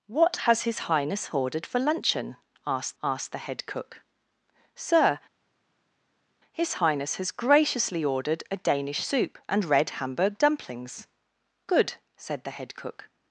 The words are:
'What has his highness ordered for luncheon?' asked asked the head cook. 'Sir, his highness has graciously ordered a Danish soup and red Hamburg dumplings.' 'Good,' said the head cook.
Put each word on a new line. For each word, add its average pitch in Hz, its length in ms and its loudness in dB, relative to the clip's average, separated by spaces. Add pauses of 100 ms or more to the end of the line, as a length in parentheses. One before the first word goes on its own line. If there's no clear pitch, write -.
'What 302 420 2
has 233 140 4
his - 260 -4
highness 156 420 0
ordered 143 340 0
for - 140 -2
luncheon?' 143 580 0 (280)
asked 131 360 -4
asked 135 320 -2
the 139 80 -8
head - 240 -8
cook. - 380 -10 (720)
'Sir, 233 440 4 (1300)
his - 220 -2
highness 147 420 0
has 185 160 -6
graciously 233 720 2
ordered 143 480 0
a 196 40 -2
Danish 143 480 -2
soup - 460 -2
and 202 160 2
red 151 280 2
Hamburg 165 480 -2
dumplings.' 131 680 -2 (580)
'Good,' - 300 2 (220)
said 139 260 -8
the 139 80 -6
head 131 240 -12
cook. - 340 -12 (220)